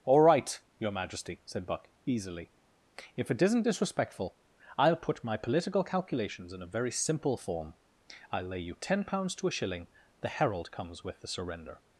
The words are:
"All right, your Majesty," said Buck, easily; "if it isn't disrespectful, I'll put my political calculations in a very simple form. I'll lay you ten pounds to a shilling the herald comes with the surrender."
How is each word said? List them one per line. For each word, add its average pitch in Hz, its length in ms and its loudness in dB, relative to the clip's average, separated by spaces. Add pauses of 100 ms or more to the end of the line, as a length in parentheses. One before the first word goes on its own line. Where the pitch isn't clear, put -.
"All 139 180 8
right, 156 380 8 (200)
your 107 120 0
Majesty," 92 540 -6
said 92 220 -6
Buck, 82 220 -4 (180)
easily; 95 460 -4 (640)
"if 123 140 -4
it 117 100 0
isn't 220 280 4
disrespectful, 185 720 -2 (400)
I'll 156 180 6
put - 300 -4
my 110 120 0
political 175 460 0
calculations 110 720 -4
in 92 100 -10
a 87 100 -12
very 117 200 0
simple 147 440 0
form. 80 380 -6 (580)
I'll 92 160 -2
lay 92 120 -4
you 85 160 -6
ten 196 300 -2
pounds 190 320 -4
to 190 100 -2
a 170 40 2
shilling 90 380 -4 (320)
the 120 80 -6
herald 101 420 0
comes 85 320 -10
with - 200 -10
the - 60 -14
surrender." 85 540 -8 (180)